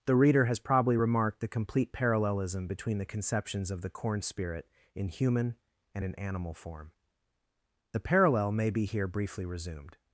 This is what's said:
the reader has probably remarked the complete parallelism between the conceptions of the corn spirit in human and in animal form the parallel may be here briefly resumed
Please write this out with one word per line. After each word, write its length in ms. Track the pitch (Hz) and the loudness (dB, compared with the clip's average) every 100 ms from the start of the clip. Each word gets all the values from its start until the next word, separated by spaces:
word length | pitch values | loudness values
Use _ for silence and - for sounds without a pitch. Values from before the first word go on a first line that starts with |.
the 100 | - | 4
reader 300 | 127 143 139 | 6 8 6
has 140 | 120 117 | 4 0
probably 380 | - 131 123 | 2 2 4
remarked 460 | 117 117 117 110 - | 4 4 2 0 -2
the 60 | 113 | -6
complete 440 | 117 107 135 127 | -4 -2 -2 -2
parallelism 760 | - 123 110 104 101 92 95 90 | 0 2 2 2 0 -2 -4 -6
between 320 | 95 - 104 | -6 -4 -4
the 60 | |
conceptions 640 | 98 113 - 110 - 101 92 | -4 -6 -2 -4 -2 -6 -4
of 120 | 92 | -6
the 80 | 90 | -8
corn 320 | - 117 104 | -6 -4 -4
spirit 480 | - - 87 82 - _ _ | -4 -6 -4 -6 -10 _ _
in 140 | - 98 | -6 -6
human 460 | - 131 120 120 117 _ _ _ | 0 2 2 0 -6 _ _ _
and 120 | 101 | -6
in 100 | 92 | -6
animal 380 | - 98 95 85 | -6 -6 -6 -6
form 380 | 82 85 80 78 _ _ _ _ _ _ _ _ _ _ | -8 -12 -12 -16 _ _ _ _ _ _ _ _ _ _
the 60 | 107 | -6
parallel 520 | - 185 180 117 101 | 2 4 6 4 2
may 180 | 107 110 | 0 0
be 160 | 107 | 0
here 240 | 104 110 95 | -2 -2 -2
briefly 380 | 98 101 - | -2 -4 -6
resumed 520 | 90 90 82 78 73 - _ | -8 -8 -8 -12 -14 -20 _